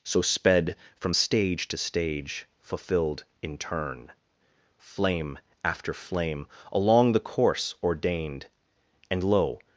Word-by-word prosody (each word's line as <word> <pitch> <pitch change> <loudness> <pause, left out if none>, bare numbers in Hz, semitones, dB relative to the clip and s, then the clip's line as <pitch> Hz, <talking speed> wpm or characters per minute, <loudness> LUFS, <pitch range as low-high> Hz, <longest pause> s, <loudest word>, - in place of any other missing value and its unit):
So - - +2
sped 90 -2 +4 0.2
from 90 -2 -1
stage 95 -1 +3
to - - -4
stage, 75 -4 -3
fulfilled 75 -4 -2 0.2
in 75 -2 -7
turn, 70 -7 -6 0.7
Flame 85 -8 -2 0.3
after - - -2
flame, 80 -5 -4 0.2
along 115 +4 +6
the 110 - +4
course - - +1
ordained. 80 -4 -2 0.6
And 90 0 -1
lo 100 +1 +3
85 Hz, 110 wpm, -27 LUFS, 75-95 Hz, 0.7 s, along